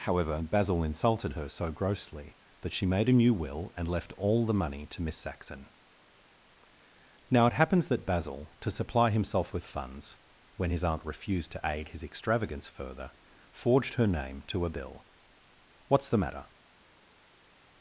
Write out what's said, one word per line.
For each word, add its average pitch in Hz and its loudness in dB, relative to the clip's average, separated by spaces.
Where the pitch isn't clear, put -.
However, 82 2
Basil 90 2
insulted 80 0
her 73 -6
so 82 -4
grossly 76 -4
that 90 -4
she 92 0
made 113 2
a 127 6
new 120 6
will 80 -4
and 85 -2
left 85 -2
all 110 2
the 107 2
money 73 -2
to - -10
Miss 80 -2
Saxon. 71 -10
Now 120 8
it 117 2
happens 160 4
that - 0
Basil, 76 -2
to 107 -2
supply 117 2
himself 101 0
with - -6
funds, 67 -10
when 87 0
his 85 0
aunt 80 0
refused 85 -4
to - -8
aid 78 -4
his 85 -10
extravagance 98 -2
further, 65 -10
forged 123 2
her 117 4
name 69 -2
to 87 0
a 85 0
bill 69 -10
What's - 4
the 117 4
matter?" 71 -2